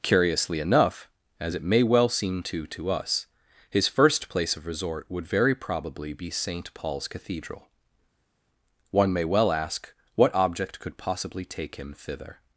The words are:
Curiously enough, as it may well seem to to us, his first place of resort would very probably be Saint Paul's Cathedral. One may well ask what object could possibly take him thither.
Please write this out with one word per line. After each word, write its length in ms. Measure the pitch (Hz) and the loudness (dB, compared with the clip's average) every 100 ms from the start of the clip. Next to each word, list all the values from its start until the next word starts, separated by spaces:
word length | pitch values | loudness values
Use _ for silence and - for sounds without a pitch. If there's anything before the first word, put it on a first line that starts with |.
Curiously 560 | - 98 87 80 - 80 | 4 4 4 0 -2 -2
enough, 500 | 80 135 95 - - _ _ _ | 2 4 4 0 -20 _ _ _
as 160 | 82 | -6
it 100 | 82 | -4
may 200 | 85 110 | 2 4
well 240 | 120 120 120 | 6 4 4
seem 340 | - 98 92 | 0 -2 -4
to 220 | - 85 76 | -4 -6 -6
to 220 | - 85 | -8 -4
us, 360 | 82 - - - _ _ _ _ | -4 -2 -6 -6 _ _ _ _
his 200 | 104 - | 0 2
first 400 | - 151 - - | 4 4 4 -4
place 260 | 92 82 - | -2 -2 -4
of 100 | 80 | -6
resort 400 | 80 90 80 - | -6 -4 -6 -6
would 180 | 90 82 | -8 -2
very 260 | 98 127 | 2 2
probably 600 | 131 - 85 78 71 76 | 0 -2 -4 -4 -8 -8
be 160 | 76 85 | -8 -6
Saint 440 | - - 87 - | -6 -4 -6 -8
Paul's 340 | - 80 71 - | -8 -6 -4 -6
Cathedral. 600 | - - 82 - - _ _ _ _ _ _ _ _ _ _ _ _ _ | -10 -8 -8 -8 -14 _ _ _ _ _ _ _ _ _ _ _ _ _
One 200 | 95 98 | 4 4
may 120 | 90 | 2
well 260 | 82 101 110 | 2 4 4
ask 400 | 80 78 - - _ _ | 2 -2 -8 -12 _ _
what 200 | - 127 | 4 4
object 440 | 92 92 87 95 - | 6 2 0 -6 -6
could 180 | 87 - | -12 -8
possibly 480 | - 92 90 95 | -6 -6 -6 -8
take 300 | 90 - 76 | -8 -8 -8
him 180 | - 69 | -8 -10
thither. 460 | 71 - 69 78 - _ | -10 -10 -10 -10 -16 _